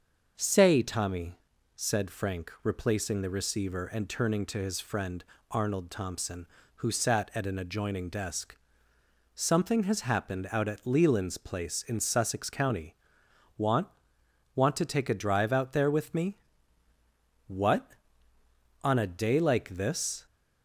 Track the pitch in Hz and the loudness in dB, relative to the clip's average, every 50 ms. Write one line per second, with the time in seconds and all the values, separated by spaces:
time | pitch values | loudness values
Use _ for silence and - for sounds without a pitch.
0 | _ _ _ _ _ _ _ - - - - 208 196 185 160 127 113 - - 117 | _ _ _ _ _ _ _ -6 -4 2 6 8 8 10 8 6 4 2 0 0
1 | 104 98 95 87 85 85 90 _ _ _ _ _ _ _ _ - - - - 104 | 0 0 -2 -4 -6 -8 -12 _ _ _ _ _ _ _ _ -8 -4 0 0 0
2 | 101 90 - - - 98 92 85 80 - - - _ 110 101 - - 123 107 101 | 0 -2 -4 -4 -2 -2 -2 -4 -8 -12 -16 -4 _ -2 -2 0 0 0 2 2
3 | - - 107 101 95 92 92 98 - - - 107 98 95 92 90 90 87 - 110 | 0 -2 -2 -2 -2 -2 -2 -2 -4 -2 -2 -2 -2 -2 -2 -4 -6 -4 -4 -4
4 | 104 95 - - 123 113 107 104 98 - - 107 95 95 90 - - - - 104 | -4 -4 -2 0 0 0 0 0 -2 -4 -4 -4 -4 -4 -6 -8 -8 -6 -4 -4
5 | 98 90 90 87 - _ - _ _ _ - 113 107 104 101 95 87 87 - - | -4 -4 -6 -8 -12 _ -20 _ _ _ -2 0 0 0 -2 -4 -6 -10 -10 -8
6 | 98 92 90 - - - 90 87 87 _ - - _ _ _ - - 117 101 - | -6 -6 -6 -6 -6 -8 -8 -12 -14 _ -20 -20 _ _ _ -4 -2 -2 -2 0
7 | - 127 117 107 101 - - 113 98 98 95 95 92 87 90 107 104 104 98 92 | 2 2 2 2 0 -2 -6 -4 -4 -2 -4 -4 -6 -4 -4 -4 -2 -2 -2 -4
8 | 90 87 87 104 98 87 - - - _ - _ _ _ _ _ _ _ _ _ | -6 -6 -6 -6 -6 -6 -8 -8 -10 _ -20 _ _ _ _ _ _ _ _ _
9 | _ _ _ _ _ _ _ - - - 165 170 190 - 226 233 196 190 214 - | _ _ _ _ _ _ _ -6 0 4 4 4 4 2 0 0 2 2 0 0
10 | - 123 120 98 - - 98 92 95 98 - 110 107 104 104 - - 123 123 156 | 0 0 0 0 0 -2 -6 -6 -4 -2 -2 0 0 -2 -4 -6 -4 0 4 4
11 | 170 156 123 101 92 90 - - _ - - 90 85 78 - - - - 117 104 | 6 6 6 4 2 -2 -6 -8 _ -8 -6 -6 -4 -4 -6 -8 -6 -4 -4 -2
12 | - - - 123 110 - - - - - - - 139 135 117 87 78 78 _ _ | -2 0 0 0 0 0 -4 -6 -8 -10 -4 -2 -2 -2 -2 -4 -6 -10 _ _
13 | _ _ _ _ _ _ _ _ _ _ _ - 107 107 113 143 196 - _ _ | _ _ _ _ _ _ _ _ _ _ _ -2 2 2 2 2 0 -2 _ _
14 | _ _ _ _ _ _ _ _ _ _ _ 127 131 143 143 - 175 - - 147 | _ _ _ _ _ _ _ _ _ _ _ 2 2 2 4 0 -4 0 0 -2
15 | 127 - 113 95 - 104 98 101 107 110 131 131 131 131 - 151 139 147 143 156 | 0 0 -2 -2 0 2 2 2 2 2 2 0 0 0 0 2 2 4 2 0
16 | 151 - - 165 170 196 196 _ _ _ _ _ _ _ _ _ _ _ _ _ | -2 -2 -4 -2 -2 -2 -6 _ _ _ _ _ _ _ _ _ _ _ _ _
17 | _ _ _ _ _ _ _ _ _ - 95 92 98 104 147 254 - _ - _ | _ _ _ _ _ _ _ _ _ -10 -2 2 4 4 4 4 0 _ -20 _
18 | _ _ _ _ _ _ _ _ _ _ _ _ _ _ _ _ - 139 135 123 | _ _ _ _ _ _ _ _ _ _ _ _ _ _ _ _ 0 2 2 2
19 | 107 92 87 - 110 110 123 151 170 156 127 107 - - 92 90 95 117 175 - | 2 0 -2 -2 0 2 2 2 4 4 2 2 0 -2 -6 -2 -2 -2 -2 -2
20 | - - - - - _ _ _ _ _ _ _ | -4 -6 -6 -8 -14 _ _ _ _ _ _ _